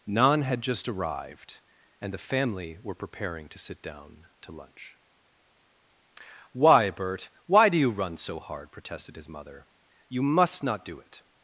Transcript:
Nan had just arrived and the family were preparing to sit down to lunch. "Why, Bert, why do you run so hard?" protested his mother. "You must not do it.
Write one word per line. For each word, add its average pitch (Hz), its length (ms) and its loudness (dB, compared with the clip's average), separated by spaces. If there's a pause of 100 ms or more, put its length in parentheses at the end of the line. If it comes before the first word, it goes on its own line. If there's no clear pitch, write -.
Nan 127 360 4
had 131 200 -2
just 127 280 -2
arrived 76 720 -6 (400)
and 101 120 -6
the 92 40 -8
family 95 640 -4
were 98 140 -8
preparing 85 540 -8
to - 80 -14
sit - 240 -10
down 78 460 -16 (140)
to - 100 -16
lunch. - 460 -18 (1500)
"Why, 131 380 8
Bert, 92 400 -6 (160)
why 208 240 6
do 170 80 2
you 131 140 4
run 92 260 -4
so 80 220 -8
hard?" 73 320 -12
protested 80 440 -12
his 78 120 -14
mother. 73 400 -16 (400)
"You 127 140 -2
must 160 420 2
not 110 220 -2
do 80 140 -10
it. - 220 -20 (220)